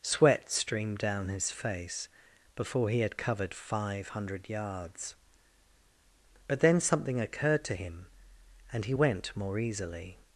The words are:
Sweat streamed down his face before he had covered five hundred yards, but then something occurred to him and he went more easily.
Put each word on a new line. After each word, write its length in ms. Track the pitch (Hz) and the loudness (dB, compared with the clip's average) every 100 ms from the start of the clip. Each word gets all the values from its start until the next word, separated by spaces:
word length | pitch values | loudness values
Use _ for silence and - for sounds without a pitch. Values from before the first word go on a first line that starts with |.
Sweat 460 | - - 151 123 - | -4 8 8 8 0
streamed 480 | - - 110 107 101 | -4 -2 -2 -2 0
down 300 | 107 101 95 | 0 0 -2
his 220 | 98 - | -2 -4
face 580 | - 120 90 87 - - - - - - | -4 -4 -4 -6 -8 -10 -16 -20 -20 -16
before 340 | - 117 131 110 | -6 -2 0 2
he 120 | 117 | 2
had 160 | 107 - | 0 0
covered 360 | - 107 95 | -2 0 -2
five 560 | - - 107 104 98 92 | -6 -4 -2 -2 -4 -6
hundred 400 | 110 98 95 95 | -6 -4 -6 -6
yards, 680 | 107 104 92 90 - - - - _ _ _ _ _ _ _ _ _ _ - - | -6 -4 -6 -10 -10 -12 -12 -20 _ _ _ _ _ _ _ _ _ _ -18 -6
but 120 | 139 | 6
then 200 | 160 170 | 6 6
something 400 | - 156 139 123 | 4 2 2 -2
occurred 440 | 107 - 147 151 | -2 0 2 0
to 100 | - | 0
him 340 | 95 90 85 90 - - - - - - | -6 -6 -10 -16 -20 -20 -20 -20 -20 -8
and 140 | 120 107 | -6 -2
he 80 | |
went 440 | 131 147 92 - | 4 4 2 -4
more 240 | 104 98 101 | -6 -4 -2
easily. 600 | 117 101 87 85 87 92 - | -2 -4 -6 -8 -12 -16 -20